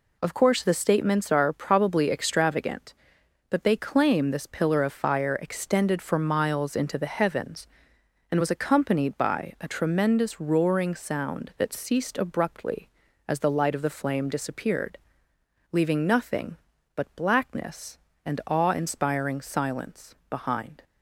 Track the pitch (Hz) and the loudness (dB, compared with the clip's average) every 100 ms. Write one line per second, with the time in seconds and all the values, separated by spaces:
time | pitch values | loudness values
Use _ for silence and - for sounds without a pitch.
0 | _ _ 175 - 254 247 - 170 - 208 | _ _ -6 4 4 4 0 2 2 2
1 | 202 202 - 151 143 - - 196 202 175 | 2 0 2 2 2 -2 2 4 4 2
2 | 147 - - 170 160 151 - - - _ | 2 0 0 2 2 0 -6 -10 -14 _
3 | _ _ _ _ _ 185 208 220 - 269 | _ _ _ _ _ 0 2 0 0 2
4 | 302 185 139 143 - - 160 151 139 - | 4 4 2 -2 -8 -2 2 2 0 -2
5 | 143 139 139 135 - - - 196 196 180 | 0 0 0 -4 -6 -10 -2 0 2 -2
6 | - 160 156 156 151 147 143 - 147 143 | 0 0 2 2 2 0 -2 -2 -4 -4
7 | 143 - 208 139 - 160 - _ _ _ | -6 0 0 0 -6 -12 -20 _ _ _
8 | _ _ _ 170 165 170 - 285 277 170 | _ _ _ 0 0 -2 4 4 4 2
9 | 139 - 113 85 - - - - 160 180 | 0 0 -2 -2 -6 -12 -10 -4 0 2
10 | 214 226 226 - 151 160 175 185 180 170 | 2 2 0 -4 0 2 4 2 -2 -6
11 | - 151 139 - - - - - - 247 | -4 -4 -2 -6 -10 -4 -4 -2 -2 -2
12 | - - 180 175 165 - - - - _ | -2 -6 -4 0 -2 -2 -6 -6 -12 _
13 | _ _ - 151 151 143 147 143 151 - | _ _ -6 0 0 2 0 0 -4 -4
14 | 139 135 139 147 - - 226 180 - - | -2 -2 -2 -4 -6 -4 -2 -2 -4 -10
15 | _ _ _ _ _ _ _ 170 160 151 | _ _ _ _ _ _ _ 0 2 2
16 | 160 240 - - - 170 _ _ _ - | 2 2 0 -6 -6 -14 _ _ _ -8
17 | 139 - 175 240 254 - - - - - | -8 -4 0 0 0 -8 -10 -14 -18 -18
18 | _ _ 156 147 - 156 175 - 165 - | _ _ -8 -6 -2 2 2 0 -4 -2
19 | 143 139 139 139 - - 139 127 - - | -2 0 -2 -6 -4 -2 -2 -4 -10 -14
20 | - _ _ 127 - 117 - 151 _ _ | -20 _ _ -8 -4 -4 -6 -18 _ _